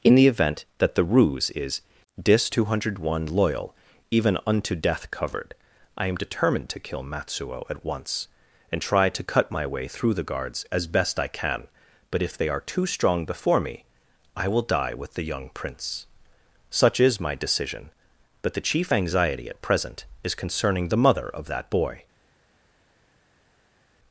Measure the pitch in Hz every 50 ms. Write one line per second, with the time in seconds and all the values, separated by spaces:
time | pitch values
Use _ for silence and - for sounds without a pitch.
0 | - 120 123 131 135 135 120 - 82 76 76 - - _ _ _ 95 - - -
1 | 87 85 107 131 110 76 67 65 - - - 76 71 67 - - _ _ _ _
2 | _ _ _ - 90 104 101 120 - - - 123 110 104 110 107 - 110 101 92
3 | 80 78 80 82 80 78 82 98 98 82 71 53 - - _ _ _ _ _ _
4 | _ _ 113 113 110 110 95 - - 107 107 107 - - 98 80 80 87 80 -
5 | - - - - 85 73 - - - - - _ _ _ _ _ - _ _ -
6 | 95 95 92 - - - - - - 170 147 78 69 - - - - - - 71
7 | 67 69 76 73 71 - - - 71 64 64 62 - - - - - 82 73 67
8 | 67 - - - - _ _ _ _ _ _ _ _ _ - 82 - - 104 98
9 | 95 95 - - - - - 135 - - 90 80 73 69 69 65 65 69 - -
10 | - 117 107 87 76 - - 67 65 65 65 - - - - 92 85 82 85 95
11 | 90 - - - 69 69 - - - 76 65 57 62 _ _ _ _ _ _ _
12 | _ _ - 85 90 82 - - 82 76 71 73 - - - - - - - -
13 | - 98 90 85 82 - 87 - - 170 175 123 78 65 - - _ _ _ _
14 | _ _ _ _ _ _ _ - 92 98 107 120 117 - 85 73 67 62 58 65
15 | - - _ - 82 78 73 67 65 65 - - - 73 67 - - - - -
16 | - _ - - - - _ _ _ _ _ _ _ _ - - 127 117 - -
17 | 123 131 120 98 85 76 71 67 73 - - - 71 69 67 53 53 65 _ _
18 | _ _ _ _ _ _ _ _ - 92 - - - - - 160 175 - 139 104
19 | 92 82 87 90 87 80 69 62 62 55 - - - - 101 85 - 60 57 -
20 | - - - - - - - - - 87 - - - 104 95 90 90 85 110 113
21 | 127 139 117 - - - - - 76 - 71 60 - _ - 92 80 65 57 -
22 | - _ _ _ _ _ _ _ _ _ _ _ _ _ _ _ _ _ _ _
23 | _ _ _ _ _ _ _ _ _ _ _ _ _ _ _ _ _ _ _ _
24 | _ _